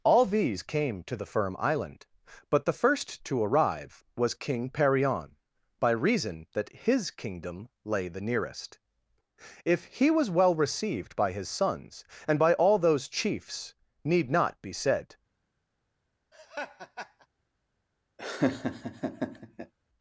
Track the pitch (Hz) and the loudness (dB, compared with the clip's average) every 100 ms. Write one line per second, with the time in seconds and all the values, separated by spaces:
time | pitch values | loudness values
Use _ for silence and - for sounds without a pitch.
0 | 139 214 226 214 160 92 - 151 147 98 | 6 6 4 2 0 -2 -4 -2 -2 -4
1 | 85 107 101 117 95 92 127 151 85 69 | -8 -8 -2 -2 -2 -2 -2 -2 -4 -10
2 | - _ _ - _ 147 170 156 254 285 | -20 _ _ -20 _ 2 2 2 2 2
3 | - - - 131 104 139 127 78 73 - | -4 -12 -4 -2 2 2 2 -2 -10 -20
4 | _ - 120 - - 123 127 - 143 135 | _ -2 -2 0 -4 -4 -4 2 2 4
5 | 135 101 71 _ _ _ _ _ 123 117 | 2 -2 -6 _ _ _ _ _ 0 2
6 | 165 233 107 82 82 107 104 - - 262 | 2 0 -2 -8 -6 -4 -4 -2 0 0
7 | 185 - 117 90 87 87 117 _ 107 104 | -2 -8 -8 -8 -8 -10 -14 _ -4 -2
8 | 92 90 104 120 76 - - - _ _ | -2 -6 -2 -2 -4 -8 -16 -20 _ _
9 | _ _ _ _ - - 165 175 - - | _ _ _ _ -20 -6 0 0 -2 2
10 | 285 320 240 170 185 160 143 - 214 120 | 2 4 2 4 4 4 0 0 -4 -4
11 | 85 - 101 95 90 - 190 82 - - | -6 -2 -2 -2 -8 -2 -2 -2 -10 -20
12 | - - - 151 160 175 180 208 165 147 | -20 -12 -2 2 2 4 4 4 4 2
13 | - - 214 110 - - - _ _ _ | -2 -4 -4 -4 -8 -14 -14 _ _ _
14 | 143 175 123 165 131 - 101 92 139 123 | 0 0 2 2 0 -2 -12 -4 0 0
15 | - - _ _ _ _ _ _ _ _ | -4 -20 _ _ _ _ _ _ _ _
16 | _ _ _ - 320 - 262 - - - | _ _ _ -20 -14 -12 -12 -14 -18 -14
17 | - _ _ _ _ _ _ _ _ _ | -16 _ _ _ _ _ _ _ _ _
18 | _ - - - 135 - 120 - 110 - | _ -14 -12 0 0 0 -8 -8 -14 -8
19 | 127 - 127 - - - 92 _ _ _ | -10 -6 -10 -10 -20 -16 -18 _ _ _